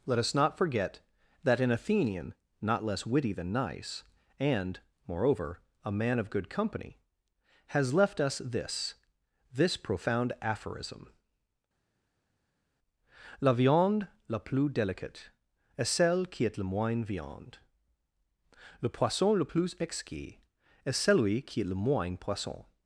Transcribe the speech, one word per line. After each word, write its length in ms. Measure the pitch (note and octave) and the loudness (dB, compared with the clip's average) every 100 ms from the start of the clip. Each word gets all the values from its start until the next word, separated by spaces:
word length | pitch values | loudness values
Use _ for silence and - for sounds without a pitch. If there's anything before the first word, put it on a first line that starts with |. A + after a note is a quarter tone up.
Let 140 | - A#2 | 2 2
us 140 | A#2 | 2
not 240 | D3 D3 - | 2 2 2
forget 440 | F3+ A#2 F#2 - _ _ _ _ | 0 2 -2 -4 _ _ _ _
that 160 | C3 A#2+ | 2 4
an 120 | B2+ | 4
Athenian, 640 | A#2 - G#3 C3 F#2 C#2 - _ _ | 2 2 2 2 -2 -8 -14 _ _
not 220 | G#2 A2 | 0 0
less 220 | G#2+ F#2+ | 0 -2
witty 280 | A2+ C3+ B2 | 0 0 0
than 180 | F2 F2 | -2 -2
nice, 520 | A#2 A2 G#1+ - - - _ _ _ | -2 -4 -6 -10 -12 -16 _ _ _
and, 400 | C#3 A2+ F#2 F2+ _ _ - | 0 2 0 -6 _ _ -8
moreover, 540 | E2+ B2+ G2 D2+ F2 _ _ | 0 2 2 -2 -10 _ _
a 60 | G#2+ | -4
man 260 | G2+ A#2 B2 | -2 0 0
of 140 | G#2 | 0
good 180 | G#2 F2+ | -4 -4
company, 480 | - A3 - - - _ _ _ _ _ _ _ | -2 -2 -4 -12 -18 _ _ _ _ _ _ _
has 260 | D3 C3 | 0 2
left 260 | D#3 G3 - | 4 2 2
us 200 | C#3 - | -2 -2
this 560 | C3+ A#2 - - - - _ _ _ _ _ | -4 -4 -4 -6 -8 -10 _ _ _ _ _
this 240 | B2 F3+ - | 0 0 0
profound 560 | - G#2 - A#2+ B2 - | -4 -2 0 0 0 -2
aphorism: 680 | A2+ A2 - - - - - _ _ _ _ _ _ _ _ _ _ _ _ _ _ _ _ _ _ _ _ - - - | -4 -4 -6 -10 -12 -14 -18 _ _ _ _ _ _ _ _ _ _ _ _ _ _ _ _ _ _ _ _ -20 -20 0
"La 140 | C3+ | 2
viande 540 | A#2+ B2+ D#3+ F#3+ G#3+ G3 _ - | 4 6 6 4 2 -2 _ -6
la 100 | A2 | -6
plus 300 | - C3 C#3+ | -2 0 2
délicate 640 | B2+ G2+ F#2 - - - _ _ _ _ - | 2 0 -2 -10 -14 -20 _ _ _ _ -6
est 100 | A#2+ | -2
celle 380 | - E3+ F3+ F3+ | 2 2 2 -4
qui 180 | - | 0
est 140 | A2+ G#2+ | -2 0
le 60 | |
moins 400 | F#2 F#2+ A2+ A#2 | -4 0 0 0
viande; 520 | G#2+ F#2 C#2 - - - _ _ _ _ _ _ _ _ _ - - - | -2 -6 -6 -12 -16 -20 _ _ _ _ _ _ _ _ _ -20 -20 -6
le 80 | B2 | -6
poisson 440 | - A#2 - F#3+ | 0 0 2 2
le 120 | G#3 | 2
plus 320 | D3+ E3 F3 - | 0 0 -2 -4
exquis 600 | E3+ - - D2+ C#2 - _ _ _ _ | -8 -8 -10 -10 -12 -16 _ _ _ _
est 200 | - B2+ | -4 0
celui 360 | - G3+ G#2 A2 | 4 6 4 2
qui 200 | - - | -2 -4
est 80 | F2+ | -2
le 80 | F#2+ | 0
moins 400 | A2 C3+ F2 F2+ | 2 2 0 -4
poisson. 500 | - G2+ - - - _ | -4 -4 -6 -8 -14 _